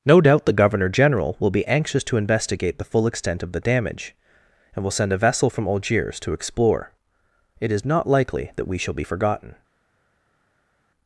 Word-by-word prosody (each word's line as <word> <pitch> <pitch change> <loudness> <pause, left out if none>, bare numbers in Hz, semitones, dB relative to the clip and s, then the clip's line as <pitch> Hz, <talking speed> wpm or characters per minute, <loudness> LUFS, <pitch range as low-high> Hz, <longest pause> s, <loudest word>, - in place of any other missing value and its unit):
No 155 +6 +9
doubt 150 -3 +5
the - - +5
governor 100 -2 +3
general 135 +7 +3
will 105 - +1
be 100 +2 -1
anxious 145 -3 +1
to 125 - -1
investigate 110 +1 -1
the - - -7
full 115 0 0
extent 95 -6 -3
of 85 - -8
the 85 - -5
damage, 120 +4 -2 0.6
and 95 - -6
will 95 - -2
send 100 0 0
a - - +1
vessel 115 +5 +2
from 110 -1 -5
Algiers 100 0 -2
to - - -5
explore. - - -1 0.7
It 115 0 -3
is 105 +1 -2
not 160 +2 0
likely 135 -1 0
that - - -6
we 90 -1 -5
shall - - -4
be 75 - -5
forgotten. 105 +7 -4
110 Hz, 185 wpm, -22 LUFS, 95-130 Hz, 0.7 s, No